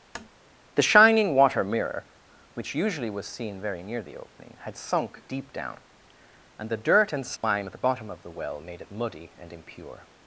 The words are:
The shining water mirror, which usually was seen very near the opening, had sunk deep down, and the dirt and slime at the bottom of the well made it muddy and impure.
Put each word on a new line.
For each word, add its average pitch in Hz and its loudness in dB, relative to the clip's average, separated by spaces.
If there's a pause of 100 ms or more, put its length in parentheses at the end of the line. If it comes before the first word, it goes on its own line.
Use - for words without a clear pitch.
(760)
The - 6
shining 214 8
water 131 6
mirror, 98 -2 (480)
which - -8
usually 156 -2
was 101 -6
seen 101 -8
very 98 -4
near 113 -6
the 73 -14
opening, - -18
had 110 -10
sunk - -4
deep 135 -8
down, 64 -8 (800)
and 110 -8
the 113 -2
dirt 185 4
and 135 -4
slime 104 -2
at 92 -10
the - -16
bottom 120 -2
of 87 -12
the 87 -12
well 76 -6
made 85 -12
it - -14
muddy 101 -6
and 85 -14
impure. 80 -16 (200)